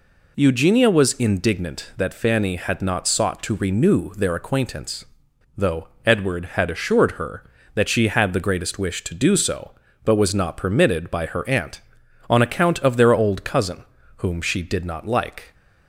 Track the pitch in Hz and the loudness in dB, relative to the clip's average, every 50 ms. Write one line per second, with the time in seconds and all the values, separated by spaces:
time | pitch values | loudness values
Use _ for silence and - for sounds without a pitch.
0 | _ _ _ _ _ _ _ - 139 135 131 120 139 175 220 254 254 226 185 156 | _ _ _ _ _ _ _ 4 4 4 4 4 4 4 4 6 4 6 6 4
1 | 139 117 - - 123 110 101 90 - 117 104 87 90 82 67 - - - - - | 4 4 2 0 0 0 0 2 2 0 0 0 -4 -8 -8 -12 -16 -16 -6 -4
2 | 95 90 - - - 117 113 110 104 95 90 87 - - 92 - 98 92 90 85 | -4 -4 -4 -2 0 0 0 2 0 -2 -4 -6 -4 -6 -4 -2 -2 -2 -2 -2
3 | - - - - 110 92 - - - - 113 92 107 95 95 107 143 202 185 104 | -4 -4 -2 0 0 -2 -2 -6 -6 -6 -4 -2 0 0 2 2 4 4 4 2
4 | 82 80 92 98 101 92 85 85 - - 135 135 127 - - 73 - - - - | 0 -4 -4 -4 -2 -2 -2 -4 -4 -4 -4 -4 -2 -4 -8 -12 -10 -10 -12 -14
5 | - _ _ _ _ _ _ _ _ _ _ 98 98 92 82 80 - - _ _ | -14 _ _ _ _ _ _ _ _ _ _ -2 -2 -2 -2 -4 -10 -14 _ _
6 | _ 113 113 107 95 95 87 87 87 - - - 92 85 - - - - 214 240 | _ 2 2 2 0 -4 -4 -4 -8 -6 -2 -2 -2 -2 -4 -8 -4 0 4 4
7 | 156 92 - - 82 69 50 - - - _ _ _ _ _ 107 101 - - 120 | 4 2 0 -6 -10 -10 -10 -16 -18 -20 _ _ _ _ _ -2 -2 0 2 0
8 | 113 104 - 120 110 95 90 95 85 101 95 87 87 - - - 98 87 - - | 0 2 2 0 0 0 0 -2 0 0 -2 -2 -4 -6 -6 -6 -6 -6 -6 -8
9 | - - 85 85 127 180 202 - - - 71 - - - - _ _ _ _ _ | -10 -12 -6 0 2 2 2 2 0 -2 -4 -6 -10 -18 -20 _ _ _ _ _
10 | _ 110 110 104 104 92 - 101 92 80 - - - 92 98 143 180 135 87 80 | _ 2 4 4 2 2 2 -2 -2 -2 -4 -4 -4 -2 2 2 2 2 2 -2
11 | 85 - - 85 82 - - 90 - - 135 120 80 69 - - _ _ _ _ | -4 -6 -6 -6 -6 -4 -6 -8 -4 -2 -4 -4 -4 -6 -14 -18 _ _ _ _
12 | _ _ _ _ - - 120 120 120 - - - 175 175 165 - - 135 120 117 | _ _ _ _ -4 0 2 2 2 2 2 0 2 2 2 2 0 0 4 6
13 | 117 117 117 107 110 104 98 92 - - - 139 107 90 85 - - _ _ _ | 6 6 6 4 4 0 0 -2 -6 -2 -2 0 -2 -2 -6 -12 -16 _ _ _
14 | _ - - - - 92 85 85 - - - 98 85 - 104 92 85 90 82 78 | _ -20 -10 -6 -4 -4 -4 -2 -4 -4 -4 -4 -4 -4 -6 -4 -4 -6 -10 -10
15 | - 104 120 117 - - - - - - _ _ _ _ _ _ _ | -6 -2 -2 -2 -2 -2 -12 -16 -20 -20 _ _ _ _ _ _ _